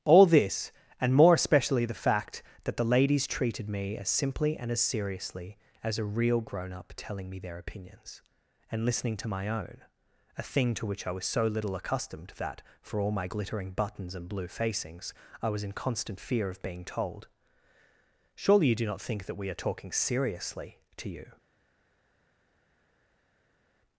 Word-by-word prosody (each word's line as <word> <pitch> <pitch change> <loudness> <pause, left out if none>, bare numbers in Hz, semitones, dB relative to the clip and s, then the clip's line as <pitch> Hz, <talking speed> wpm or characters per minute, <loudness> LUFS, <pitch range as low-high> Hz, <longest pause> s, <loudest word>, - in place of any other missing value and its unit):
All 175 +6 +12
this, 150 - +4 0.3
and 125 0 +3
more 165 +5 +11
especially 135 -6 +4
the 115 - -5
fact 105 0 0 0.2
that - - -3
the 120 - 0
ladies 135 +3 +4
treated 115 -4 -2
me 100 0 -4
as 100 - -3
simply 150 +2 +1
and 120 -1 -5
as 120 -1 +2
seriously 100 -3 -2 0.3
as 110 0 -2
a 110 - -1
real 115 +3 +2
grown 95 -4 -6
up 90 0 -12
telling 95 -3 -8
me 95 0 -9
their 85 -2 -9
opinions, 90 +3 -13 0.5
and 110 0 -2
listening 120 -2 0
to 110 - -6
my 95 0 -3
own 110 -6 -5 0.6
(a - - -5
thing 125 -4 +1
to 110 - -4
which 100 0 -5
I 90 - -3
was 95 0 -3
so 115 -1 +2
little 105 -3 -3
accustomed 95 - -5
that, - - -6 0.2
for 105 - -4
all 100 +1 0
my 100 -3 -2
glittering 100 0 -5
buttons 100 -2 -4
and 90 -1 -9
blue 95 -3 -5
facings, 95 -4 -4 0.3
I 115 - 0
was 105 -1 -2
in 100 - -6
constant 110 -4 -4
fear 110 -7 -1
of 95 +1 -12
being 90 -1 -7
told: - - -6 1.1
"Surely 200 -7 +5
you 115 - +4
do 115 - -1
not 105 -3 -3
think 105 -5 -5
that - - -8
we 100 -1 -5
are 90 - -7
talking - - -4
SERIOUSLY 125 -7 -1 0.2
to - - -7
you? - - -12
105 Hz, 175 wpm, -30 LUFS, 95-120 Hz, 1.1 s, All